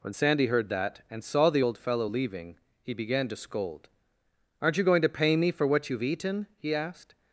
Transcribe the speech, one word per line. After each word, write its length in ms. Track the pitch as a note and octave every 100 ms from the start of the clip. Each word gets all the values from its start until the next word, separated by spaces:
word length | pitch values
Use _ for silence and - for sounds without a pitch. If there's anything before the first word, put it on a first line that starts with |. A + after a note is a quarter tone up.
When 120 | G2+
Sandy 360 | G2+ D3 D3+ B2
heard 220 | A#2+ G2+
that, 320 | G2 F#2+ - _
and 120 | A2+
saw 280 | - D3 D#3+
the 120 | D3
old 180 | B2 G#2+
fellow 280 | - A#2+
leaving, 540 | G#2+ A#2+ B2+ F#2 E2+ E2 _ _
he 120 | -
began 340 | A2 G#2+ C3+ B2+
to 80 | G#2+
scold. 520 | - G#2+ F#2 D2+ - _ _ _ _ _ _ _
"Aren't 180 | D#3 D#3
you 60 |
going 180 | F#3 F3
to 60 | D#3
pay 280 | - D#3 D#3+
me 160 | F3
for 140 | - C#3+
what 220 | D3 -
you've 140 | A#2+
eaten?" 460 | B2 D#3+ F#3+ G3+ G3+ _
he 160 | D3+
asked. 400 | D3+ D#3+ - - _ _